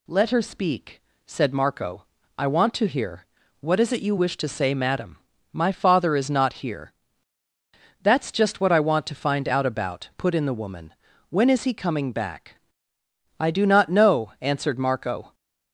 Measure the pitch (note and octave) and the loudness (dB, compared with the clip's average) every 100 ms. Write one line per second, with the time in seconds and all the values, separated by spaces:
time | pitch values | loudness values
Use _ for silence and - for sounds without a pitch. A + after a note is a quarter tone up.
0 | - F3 A3 A#3+ - - F#3 B2 - - | -2 0 2 0 -2 -4 -4 -4 -8 -20
1 | _ _ _ - C#3+ C#3 C#3 - F#2 F#2+ | _ _ _ 0 0 2 -2 -2 -8 -8
2 | _ _ _ - C#3 D3+ G#3+ - G3+ C3 | _ _ _ -4 0 2 0 0 -2 -2
3 | G2+ E2+ _ _ _ _ D3+ F3+ A3+ A#3+ | -4 -8 _ _ _ _ -2 0 2 0
4 | G3 G3+ F3 - D3 - C3+ C#3 C3 C3+ | -2 0 0 -2 -8 -2 -2 0 -2 -4
5 | G#2 D#2 _ _ _ D3+ F3 F#3 F#3+ F3+ | -8 -18 _ _ _ -2 -2 2 4 4
6 | E3+ C#3+ C3+ C#3+ C3 - B2+ F2 D2+ _ | 4 0 0 0 0 -2 -10 -10 -14 _
7 | _ _ _ _ _ _ _ _ _ _ | _ _ _ _ _ _ _ _ _ _
8 | G3 B3+ - - G#3+ - F#3+ E3 D#3 D#3 | 2 2 0 0 0 2 2 2 2 0
9 | - D3 D3 C#3+ C3+ C3+ C3 A2 F#2 F2 | -2 -4 -2 -2 0 0 0 -2 -6 -8
10 | - - F#3 E3 D3 A2+ G2+ F2+ D#2+ _ | -16 -4 -2 0 -2 -4 -8 -10 -14 _
11 | _ _ _ F3 B3+ C4 C4+ A3 F3+ D#3 | _ _ _ 0 2 2 0 -4 -2 -2
12 | C3+ A2+ G2 D#2 - _ _ _ _ _ | -2 -4 -6 -8 -20 _ _ _ _ _
13 | _ _ _ _ D#3+ E3+ G3+ G3+ F#3 F#3 | _ _ _ _ -2 2 4 4 4 4
14 | G#3+ C#3 A2 _ C#3 C#3+ D#3 B2+ C3 C3 | 6 4 -2 _ -4 -2 -2 -2 -2 -2
15 | B2+ G#2+ - _ _ _ _ | -4 -8 -10 _ _ _ _